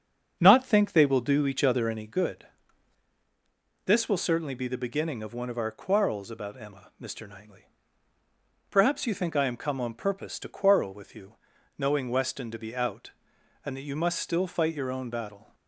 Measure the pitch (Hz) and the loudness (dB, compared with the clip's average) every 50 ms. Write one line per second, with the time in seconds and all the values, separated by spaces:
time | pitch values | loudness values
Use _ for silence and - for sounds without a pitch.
0 | _ _ _ _ _ _ _ _ 165 180 226 262 - - - 208 208 - - 165 | _ _ _ _ _ _ _ _ 10 10 10 10 6 4 4 4 4 4 6 4
1 | 151 139 139 127 117 147 139 147 143 139 131 - 143 135 117 123 117 113 113 110 | 6 6 4 2 2 2 2 2 2 0 0 2 2 2 4 2 0 0 -2 -4
2 | 107 107 - 180 180 123 92 _ - - _ _ _ _ _ _ _ _ _ _ | -8 -6 -4 -4 -2 -2 -4 _ -18 -20 _ _ _ _ _ _ _ _ _ _
3 | _ _ _ _ _ _ _ _ _ _ _ _ _ _ _ _ _ - 202 233 | _ _ _ _ _ _ _ _ _ _ _ _ _ _ _ _ _ 0 2 2
4 | - - 208 175 - - 165 170 165 143 135 120 127 120 127 123 131 113 117 147 | 2 -2 -2 -2 0 0 0 0 0 -6 -6 -4 -4 -4 -2 -4 -4 -4 -2 -4
5 | 156 165 139 110 110 107 117 120 123 123 117 120 113 110 - - - - 190 214 | -2 -2 -4 -6 -8 -8 -6 -6 -6 -4 -4 -4 -4 -4 -6 -8 -2 0 2 2
6 | 208 147 110 101 98 101 113 101 104 101 107 127 113 104 98 - - - _ _ | 2 2 -2 -4 -6 -10 -8 -8 -8 -8 -8 -10 -14 -14 -14 -18 -20 -20 _ _
7 | - 107 - - 113 101 101 101 104 107 101 107 _ _ _ _ _ _ _ _ | -12 -12 -10 -10 -12 -14 -14 -18 -18 -20 -20 -20 _ _ _ _ _ _ _ _
8 | _ _ _ _ _ _ _ _ _ _ _ _ _ _ - 202 202 254 285 - | _ _ _ _ _ _ _ _ _ _ _ _ _ _ 4 4 4 4 2 0
9 | - 240 202 - 185 165 - 147 139 127 120 - - 151 139 131 123 117 113 - | -4 -4 -2 -2 -4 0 0 2 0 0 -2 -4 -4 -4 -2 -2 -4 -4 -6 -2
10 | - 196 190 - - 95 - - - 113 - - - 196 202 175 110 95 95 104 | -2 -2 -2 -2 -8 -12 -10 -10 -10 -12 -10 0 4 4 4 4 2 -4 -8 -14
11 | 98 - - 110 95 101 - _ _ _ _ _ _ _ _ - 139 139 147 143 | -16 -14 -16 -16 -16 -16 -20 _ _ _ _ _ _ _ _ -4 -2 0 0 0
12 | 131 123 120 131 131 - - - 123 113 110 107 110 110 120 127 123 117 98 117 | -2 0 -2 -2 -2 -2 -6 -8 -8 -8 -8 -8 -8 -8 -4 -2 -2 -2 -4 -8
13 | - - _ _ _ _ _ _ _ _ _ _ _ 143 131 135 143 147 139 151 | -18 -20 _ _ _ _ _ _ _ _ _ _ _ -8 -8 -6 -8 -6 -4 -2
14 | 165 175 170 - - - 175 170 185 175 - - 160 165 160 151 135 127 131 131 | -2 -2 -2 -4 -6 -4 -2 -2 -2 -2 0 0 0 0 0 -4 -4 -4 -4 -6
15 | 131 120 113 117 110 104 101 101 101 - _ _ _ | -6 -6 -6 -6 -8 -8 -12 -18 -20 -20 _ _ _